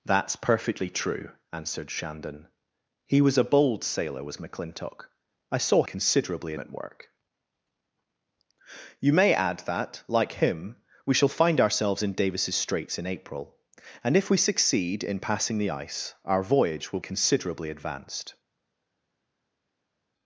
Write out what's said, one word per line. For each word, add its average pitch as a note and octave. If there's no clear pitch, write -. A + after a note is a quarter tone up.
"That's G2
perfectly A2
true," -
answered D#2+
Shandon; D#2
"he C#3
was C#3
a B2+
bold C3
sailor C#2+
was D2
McClintock; -
I C3
saw E3
considerably E2+
at B1+
work. -
You C#3
may F#3
add F2+
that, F#2
like A2+
him, G2
we C3+
shall C#3
find E3
ourselves G#2
in G2+
Davis's F#2+
Straits -
in F2
April, F2+
and C3
if F#3+
we F#3+
succeed G2+
in G2
passing G#2+
the G#2
ice -
our F#2+
voyage F#2+
will F#2+
considerably E2+
advanced." -